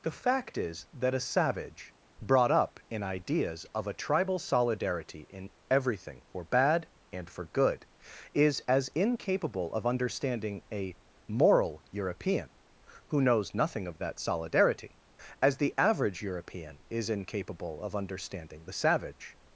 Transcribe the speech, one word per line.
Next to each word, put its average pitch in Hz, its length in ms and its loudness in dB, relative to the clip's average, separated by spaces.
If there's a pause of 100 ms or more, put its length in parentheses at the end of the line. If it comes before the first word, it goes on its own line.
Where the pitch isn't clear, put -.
The - 160 -4
fact - 380 -2
is 87 360 -4
that 127 200 0
a 131 60 0
savage, 113 720 -2 (260)
brought 123 300 4
up 147 300 2 (100)
in 107 140 -4
ideas 95 720 -2
of 107 100 -2
a 101 80 -2
tribal 180 460 0
solidarity 98 920 0
in 98 220 -10 (180)
everything 123 600 0
for 90 120 -6
bad 143 460 2 (220)
and 90 180 -8
for 87 200 -10
good, 123 360 2 (480)
is 147 340 4
as 135 280 4
incapable 185 800 0
of 101 100 -2
understanding 120 880 -2
a 98 260 -4 (300)
"moral" 117 640 4
European, 98 640 -2 (540)
who 147 120 2
knows 120 320 4
nothing 110 320 -2
of 87 140 -8
that 87 200 -6
solidarity, 104 800 0 (420)
as 135 180 4
the 143 200 2
average 135 460 2
European 87 680 -8
is 113 180 -2
incapable 95 760 -4
of 98 120 -6
understanding 90 680 -8
the - 80 -10
savage. - 640 -2 (180)